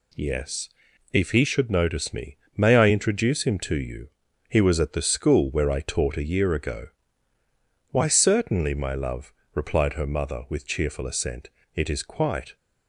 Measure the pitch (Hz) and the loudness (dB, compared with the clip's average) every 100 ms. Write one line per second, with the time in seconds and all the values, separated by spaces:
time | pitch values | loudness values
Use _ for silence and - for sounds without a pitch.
0 | _ - 73 64 64 - - _ _ _ | _ -6 -4 -4 -6 -10 -10 _ _ _
1 | _ 101 87 113 143 - 120 92 85 80 | _ 0 2 2 2 0 0 2 0 -2
2 | - 58 64 - _ - 107 123 107 104 | -6 -8 -10 -18 _ 0 4 6 6 4
3 | - 101 113 147 135 98 - 76 62 57 | 0 0 -2 0 -2 -4 -2 -4 -4 -10
4 | 58 _ _ _ _ 117 95 82 76 80 | -16 _ _ _ _ 4 6 4 0 -2
5 | - - 151 120 69 76 71 71 - - | -2 0 4 4 4 0 0 -2 -2 0
6 | 71 78 73 92 95 76 - 55 64 _ | 0 -2 -4 0 0 -2 -4 -10 -14 _
7 | _ _ _ _ _ _ _ _ _ 131 | _ _ _ _ _ _ _ _ _ -2
8 | 156 - - 220 - 95 76 71 67 67 | 2 4 4 2 0 0 0 -2 -4 -4
9 | 65 62 - _ _ - 73 82 73 76 | -6 -8 -12 _ _ -6 0 0 0 -2
10 | 71 73 71 64 64 76 - - 76 - | -4 -2 -4 -8 -6 -8 -6 -4 -4 -4
11 | 64 - 67 60 - _ _ - 78 73 | -6 -6 -6 -8 -14 _ _ -6 -4 -4
12 | - - 156 78 - - _ _ | -8 -4 -2 -2 -10 -20 _ _